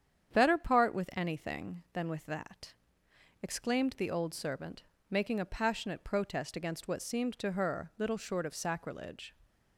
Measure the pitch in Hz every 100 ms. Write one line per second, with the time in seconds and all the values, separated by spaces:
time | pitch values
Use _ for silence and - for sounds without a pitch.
0 | _ _ _ 214 269 339 - 247 233 190
1 | 180 185 175 156 - 71 - 175 - 180
2 | 170 160 - 156 - - - - _ _
3 | _ - - _ - - 240 247 262 -
4 | 190 170 165 - 156 135 160 - _ _
5 | _ 196 202 220 180 - 226 220 202 165
6 | - 202 196 151 143 170 170 165 - 175
7 | - 233 247 - 202 185 180 135 165 -
8 | 220 220 - 185 160 - 175 165 - -
9 | - - - _ - _ _